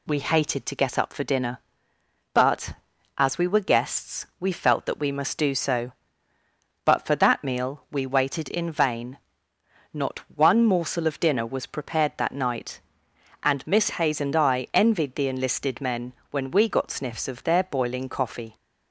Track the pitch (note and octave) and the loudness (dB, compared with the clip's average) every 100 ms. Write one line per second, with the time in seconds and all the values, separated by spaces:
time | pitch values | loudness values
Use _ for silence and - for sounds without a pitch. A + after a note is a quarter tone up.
0 | - D3 - D#3+ D3+ C#3 - C3+ C3+ - | -2 -2 2 2 2 -4 -6 -2 0 0
1 | - - B2+ C3+ B2+ B2 _ _ _ _ | -2 -4 -2 0 0 -6 _ _ _ _
2 | _ _ _ - C3+ - - - _ _ | _ _ _ 4 4 2 -6 -12 _ _
3 | _ - C3+ - F3 G#3 F3+ A#2+ C3 - | _ 0 0 2 2 2 4 2 2 -6
4 | - - - _ F#3+ F3 C3 A#2 - - | -8 -14 -14 _ -4 2 2 2 0 -2
5 | C#3+ C#3 C3+ - D3 C3+ - B2 B2 _ | -2 -2 -6 -2 -2 0 -2 -2 -2 _
6 | _ _ _ _ _ _ _ _ - - | _ _ _ _ _ _ _ _ 2 2
7 | - D3 G#3 - C3+ B2 B2+ C#3+ _ D3 | 2 2 4 2 -2 -2 -4 -6 _ -6
8 | C3+ C3+ C3+ - D3+ F3 E3+ D#3 C3+ A#2 | 0 0 0 -4 -6 -4 -4 0 0 0
9 | A#2+ C3+ _ _ _ _ _ _ _ D3+ | -8 -12 _ _ _ _ _ _ _ -4
10 | C#3 - - - D#3 A3 A#3 F#3 E3 - | -4 -6 -16 4 6 6 4 4 0 -2
11 | D#3 - E3 C3 A#2 C3 - - - D#3+ | -2 0 0 2 -2 -6 -6 -10 -4 0
12 | D3+ - A#2+ C#3+ B2+ A#2+ - - _ _ | 0 0 -4 -2 -2 -2 -10 -16 _ _
13 | _ _ _ _ D3+ C#3 - G3+ - - | _ _ _ _ -2 -2 0 0 0 -2
14 | D#3+ D#3 C#3 D#3 C#3+ B2+ - F#3 A3+ G#3 | -2 0 0 2 2 0 0 2 4 2
15 | C#3+ - C3+ C3 C3 - C#3 B2 C3 A#2+ | -2 -2 -2 0 -4 -2 -4 -4 -4 -4
16 | B2 - _ C#3 C3 F3 A3+ A#2+ - - | -6 -14 _ -6 0 0 2 0 -2 -6
17 | C3 A2+ - B2 - F3 F#3 C3+ B2 B2+ | -6 -6 -8 -6 0 0 0 -2 -2 -4
18 | C3 - B2 - A2+ _ _ _ _ | -6 -4 -4 -4 -12 _ _ _ _